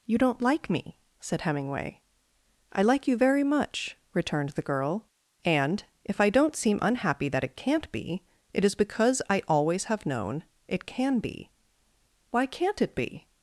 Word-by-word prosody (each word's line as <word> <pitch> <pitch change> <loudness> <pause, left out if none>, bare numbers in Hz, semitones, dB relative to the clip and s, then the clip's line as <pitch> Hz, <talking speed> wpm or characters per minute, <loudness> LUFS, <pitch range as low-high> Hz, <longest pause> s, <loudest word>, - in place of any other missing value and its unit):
"You 230 0 +2
don't 250 0 +2
like 265 +6 +2
me?" - - -3 0.2
said - - -4
Hemingway. 140 -4 -4 0.7
"I 195 - +2
like 265 +5 +4
you 260 -3 +4
very 270 +3 +5
much," 285 +1 0 0.2
returned 150 -5 -1
the 155 - -4
girl, 150 +9 -2 0.4
"and, 160 +3 +2 0.2
if 205 0 -5
I 205 - +7
don't 295 +7 +4
seem 215 -7 +2
unhappy 185 - +1
that 130 0 0
it 130 - -4
can't 300 +4 -1
be, 170 +3 -6 0.3
it 210 - +2
is 200 0 +4
because 220 +4 +3
I 195 -1 +2
always 160 +5 +2
have 220 -2 -2
known 140 +2 -3 0.2
it 185 - -4
can 260 -1 0
be" - - -8 0.8
"Why 245 +2 +3
can't 365 +9 -2
it - - +1
be?" - - -5
205 Hz, 170 wpm, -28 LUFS, 155-255 Hz, 0.8 s, I